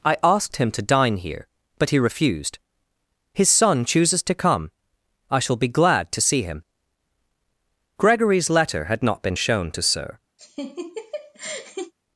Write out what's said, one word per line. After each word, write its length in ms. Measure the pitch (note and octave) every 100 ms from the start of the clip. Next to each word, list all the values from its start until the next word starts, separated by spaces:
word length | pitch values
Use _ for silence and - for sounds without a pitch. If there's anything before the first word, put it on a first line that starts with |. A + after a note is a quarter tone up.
I 140 | D3+ D#3
asked 320 | E3+ G3+ -
him 160 | - A#2+
to 100 | -
dine 360 | G#2 C3+ B2+ G2+
here, 300 | F2 - - _ _ _
but 140 | D3+
he 80 | C#3+
refused. 580 | A#2 - D3+ D#2+ C#2+ - _ _ _ _ _ _ _
His 160 | - F#3+
son 360 | - A3 C#3
chooses 380 | A#2+ E3 E3 F3
to 120 | -
come. 360 | F3+ F3+ A2 D#2 _ _ _ _ _ _
I 100 | C3
shall 180 | - A#2+
be 100 | B2+
glad 440 | C3+ F3 B2+ E2+
to 80 | -
see 200 | - C#3+
him." 220 | F2 D#2 _ _ _ _ _ _ _ _ _ _ _ _ _ -
Gregory's 520 | G3+ A3+ A3+ F#3+ D#3+
letter 360 | E3 D#3 E2
had 180 | D#2 A2+
not 180 | A#2+ G2
been 140 | F#2+
shown 380 | F2+ - A2 E2
to 120 | -
Sir 360 | - - - - _ _ - - C4+ - E4 G#4+ - D5+ - _ E5 D5+ - - - _ _